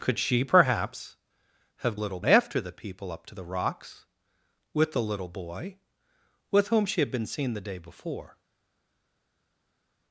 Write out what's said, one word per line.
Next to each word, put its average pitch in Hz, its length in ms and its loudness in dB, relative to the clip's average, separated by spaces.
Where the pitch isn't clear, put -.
Could 120 180 0
she, 123 240 0
perhaps, 127 720 2
have 113 180 0
little 98 300 -4
after 156 360 4
the 90 120 -8
people 95 400 -8
up - 140 -10
to - 80 -16
the 95 100 -8
rocks, - 640 -4
with 156 200 2
the 127 100 0
little 101 260 -4
boy, 92 480 -8
with 202 180 4
whom 214 180 4
she - 160 0
had 123 80 0
been 117 160 0
seen 131 260 -2
the 110 80 -4
day 95 160 -6
before? 82 600 -10